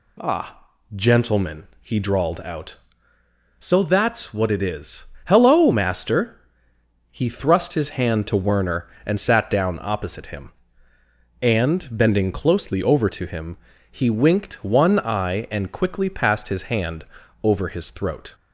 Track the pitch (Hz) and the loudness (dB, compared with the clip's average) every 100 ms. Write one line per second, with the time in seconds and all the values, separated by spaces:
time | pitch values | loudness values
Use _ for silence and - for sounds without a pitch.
0 | _ - 170 90 - - _ _ _ 101 | _ -10 -6 -4 -6 -16 _ _ _ -2
1 | 104 120 117 107 87 78 - _ - 110 | 2 4 2 -2 -2 -8 -18 _ -6 -4
2 | 101 98 82 85 82 80 80 - _ _ | 0 0 -2 -6 -10 -12 -12 -18 _ _
3 | _ _ _ _ _ _ - 185 165 185 | _ _ _ _ _ _ 0 2 4 2
4 | 226 233 - 104 110 101 95 76 71 - | 2 0 -2 0 0 0 -2 -6 -8 -10
5 | - - - 202 247 320 320 117 92 95 | -12 -20 4 6 8 6 6 4 0 -2
6 | - 131 233 - _ _ _ _ _ _ | 0 0 0 -10 _ _ _ _ _ _
7 | _ - 123 - 135 175 - 156 143 - | _ -6 -6 -2 2 2 2 -4 -4 -2
8 | 120 110 104 101 95 101 92 85 - - | 0 0 0 0 2 0 0 -4 -8 -14
9 | - 104 - 113 - 98 92 85 98 107 | -4 0 2 2 2 -2 -2 -4 -4 -4
10 | 92 - - 71 69 _ _ _ _ _ | -4 -8 -8 -14 -14 _ _ _ _ _
11 | _ _ _ _ 123 110 127 180 127 113 | _ _ _ _ 0 2 2 0 -4 2
12 | 110 101 95 - 151 196 - 95 101 143 | 4 4 0 0 0 2 0 0 2 2
13 | 104 - 87 82 80 87 _ _ _ - | 2 -2 -8 -8 -10 -14 _ _ _ -2
14 | 120 107 147 190 - - 98 117 170 202 | 0 4 4 2 -2 -10 0 2 4 2
15 | 113 107 92 98 117 107 95 - 180 - | 0 -2 -2 -4 -4 -6 -6 -4 -6 -2
16 | 190 - 113 107 - 95 - 113 82 80 | -6 0 0 0 -2 -6 -4 -4 -4 -8
17 | - - - _ 107 98 90 87 - - | -16 -20 -20 _ 0 0 -2 -6 -8 -6
18 | 95 73 - _ _ | -6 -6 -14 _ _